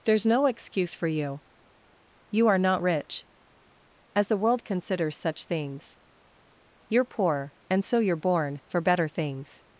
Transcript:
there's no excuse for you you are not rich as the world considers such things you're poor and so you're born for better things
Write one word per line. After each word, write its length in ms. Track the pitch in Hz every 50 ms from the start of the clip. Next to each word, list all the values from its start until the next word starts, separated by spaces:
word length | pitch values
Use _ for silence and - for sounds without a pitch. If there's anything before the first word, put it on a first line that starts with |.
| _
there's 220 | 226 214 214 202
no 220 | 220 226 254 285
excuse 480 | 277 233 - - - - 196 180 170 -
for 120 | - 180
you 340 | 165 156 151 147 139 139 143 _ _ _ _ _ _ _ _ _ _ _ _ _ _ _ _ _ _
you 160 | - 214 226
are 120 | 226 196 185
not 240 | 185 185 185 -
rich 440 | 175 180 170 147 - - - - - _ _ _ _ _ _ _ _ _ _ _ _ _ _ _ _ _ _
as 120 | 208 208
the 100 | - 220
world 260 | 190 202 226 247 233 -
considers 520 | - 202 180 - - 196 180 170 156 151
such 300 | - - 170 151 - -
things 520 | - 175 156 147 139 139 139 - - - _ _ _ _ _ _ _ _ _ _ _ _ _ _ _ _ _ _ _
you're 160 | 220 240 254
poor 500 | - - - 196 170 147 139 135 139 _ _ _ _
and 140 | 190 196 196
so 160 | - 247 233
you're 160 | 226 190 170
born 460 | 156 - 185 180 165 151 139 143 147 _
for 140 | _ - 175
better 260 | 165 185 180 180 165
things 560 | 156 - - 156 147 135 135 139 - - - _ _ _